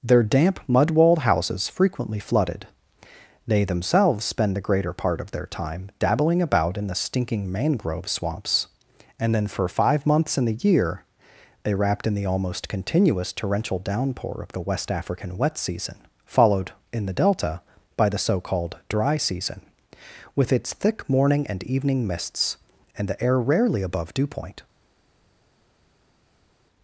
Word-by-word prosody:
Their 120 0 +7
damp 140 - +3
mud 130 +5 +5
walled 165 +1 +7
houses 105 -7 +1
frequently 185 - 0
flooded, 100 -5 -1 0.8
they 105 -2 +3
themselves 105 - +2
spend 105 -4 0
the 100 - -3
greater 95 -2 0
part - - -2
of - - -9
their - - -6
time 85 +5 -7
dabbling 165 +4 +2
about 90 - +1
in 105 0 -3
the 90 - -5
stinking 115 -5 -2
mangrove 105 - -2
swamps, - - 0 0.5
and 115 0 +1
then, 105 -1 0
for 95 -3 -2
five 145 +10 +2
months 155 +1 +3
in 130 - +2
the 110 -2 -1
year, 105 - +2 0.6
they 105 - 0
wrapped 100 +2 0
in 110 - +1
the 100 -1 -2
almost 95 -1 -3
continuous 100 - +1
torrential 100 0 -2
downpour 120 +8 -4
of - - -14
the - - -5
West - - -3
African 90 0 -5
wet 150 +5 0
season, 85 -1 -4 0.3
followed 100 -7 +4 0.2
in 115 -3 -4
the 95 - -4
Delta 90 - +1 0.4
by 105 - +4
the 105 - -3
so 95 -1 0
called 90 0 -4
"dry" 130 +9 +1
season, 90 -9 -2 0.7
with 135 -1 +1
its 125 - +1
thick 215 +2 -1
morning 140 +2 +3
and 95 -3 -5
evening 130 -1 0
mists, 85 -1 -1 0.4
and 100 -1 -4
the 95 - -5
air 125 +1 +3
rarely 145 - +2
above 85 -3 -5
dew 140 +2 0
point. 145 - -11
110 Hz, 155 wpm, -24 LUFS, 95-140 Hz, 0.8 s, Their